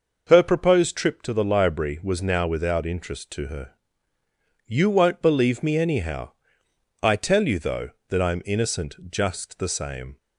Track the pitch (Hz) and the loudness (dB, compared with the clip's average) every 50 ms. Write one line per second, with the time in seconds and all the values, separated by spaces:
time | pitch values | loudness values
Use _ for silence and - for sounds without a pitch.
0 | _ _ _ _ _ - 170 175 175 - 180 - - 175 180 180 170 - - - | _ _ _ _ _ 6 8 8 8 4 -2 2 4 4 4 4 4 0 -4 -4
1 | - 165 - _ - - 113 110 104 101 101 101 95 90 78 80 78 73 73 78 | -4 -4 -4 _ -8 -4 -2 0 0 2 2 4 4 2 2 -2 -4 -4 -6 -6
2 | 92 98 92 85 98 92 92 87 87 85 82 76 82 85 85 85 78 82 87 87 | -4 -4 -4 -2 -2 -2 0 0 0 -2 -2 -2 -2 -2 -2 -2 -2 -4 -6 -8
3 | - - 82 - - _ - - 71 67 78 71 65 - _ _ _ _ _ _ | -8 -10 -12 -12 -12 _ -10 -10 -10 -8 -8 -12 -12 -14 _ _ _ _ _ _
4 | _ _ _ _ _ _ _ _ _ _ _ _ _ _ 110 127 180 208 202 190 | _ _ _ _ _ _ _ _ _ _ _ _ _ _ -2 0 0 2 4 4
5 | 175 175 170 _ - 165 151 135 123 123 123 - - 156 151 160 165 165 156 113 | 4 4 2 _ 2 2 4 4 2 2 2 0 -2 -2 -2 0 0 0 -2 -2
6 | 82 82 73 65 60 - _ _ _ _ _ _ _ _ _ _ _ _ _ _ | -4 -4 -6 -8 -10 -12 _ _ _ _ _ _ _ _ _ _ _ _ _ _
7 | - 110 104 104 - - 190 208 214 156 101 82 - 73 64 62 62 - _ _ | 0 0 0 0 0 0 0 2 2 0 -2 -2 -2 -4 -4 -4 -6 -10 _ _
8 | _ _ 98 92 90 87 87 90 - 101 101 107 117 - - - 82 71 - - | _ _ -2 0 0 0 -2 -4 -4 -4 -2 -2 -2 -2 -4 -6 -8 -8 -10 -16
9 | - 87 - - 101 95 - - - _ - - 98 87 - - 80 71 67 65 | -18 -8 -4 -2 -2 -2 -2 -6 -14 _ -10 -8 -6 -6 -6 -6 -8 -8 -8 -10
10 | 64 67 67 _ _ _ _ | -12 -14 -16 _ _ _ _